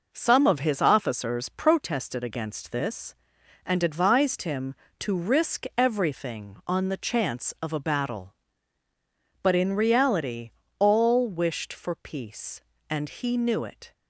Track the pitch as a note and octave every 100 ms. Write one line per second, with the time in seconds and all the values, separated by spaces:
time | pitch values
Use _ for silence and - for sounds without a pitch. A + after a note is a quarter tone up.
0 | _ - - C4 C#4+ D3 D3+ C#3 C#3+ G#3
1 | - B2 A#2 A#2+ - - D#4 E4 - C#3+
2 | - B2+ A#2+ A#2+ G#2+ - - A#2+ E3 -
3 | - _ _ _ _ - - F3 E3+ D3+
4 | F#3 B3 C#4+ - F3 C#3 C3+ - _ _
5 | - F#3 F3 C#4+ E4 - - - B3+ G#3
6 | E3+ C3+ C3 A2 G2+ G2 - F#3 F#3+ F#3+
7 | - A#3+ F3 A#2+ - - D#3+ D3+ D3+ D3
8 | C#3 G#2+ F#2 _ _ _ _ _ _ _
9 | _ _ _ _ F#3+ F3 F#3 G3 A3 A#3
10 | C#4 F#3+ C#3+ A#2 A2+ _ _ _ G#3 A3
11 | A#3 B3 A#3+ E3+ E3+ - - - - E3+
12 | - D3 A2 - - - _ _ _ D#3
13 | D3 - B3 A#3+ A#3+ G3+ A2 - - _